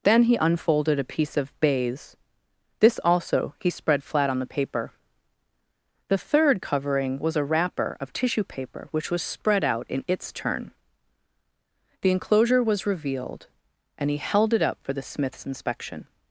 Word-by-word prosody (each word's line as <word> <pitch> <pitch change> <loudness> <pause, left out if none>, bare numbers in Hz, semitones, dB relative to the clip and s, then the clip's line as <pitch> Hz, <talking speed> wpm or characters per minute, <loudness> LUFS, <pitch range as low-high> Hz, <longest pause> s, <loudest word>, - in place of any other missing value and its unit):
Then 225 +4 +7
he 240 +1 +5
unfolded 160 -4 +2
a 140 - 0
piece 150 +4 -3
of 140 -1 -2
baize: 130 -4 0 0.6
this 225 +2 +6
also 170 -4 +2
he 180 - +1
spread 150 -4 0
flat 140 -3 +1
on 130 - -1
the 130 - -5
paper. 140 -1 -3 1.1
The 195 - +3
third 295 +1 +3
covering 140 -3 -1
was 160 +2 -1
a 150 - +2
wrapper 160 +5 -1
of 135 -1 -8
tissue 240 -4 0
paper, 130 -8 -10
which 155 +1 -3
was 175 0 0
spread 210 +2 0
out 115 - 0
in 135 - -3
its 180 0 -2
turn. - - -4 1.3
The 190 - +4
enclosure 220 +7 +4
was 210 -3 0
revealed, 145 -10 -4 0.5
and 145 - -2
he 145 - 0
held 215 +8 +2
it - - +2
up - - 0
for 135 - -4
the 135 -1 -6
smith's 135 0 -5
inspection. 135 -2 -6
155 Hz, 160 wpm, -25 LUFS, 140-200 Hz, 1.3 s, Then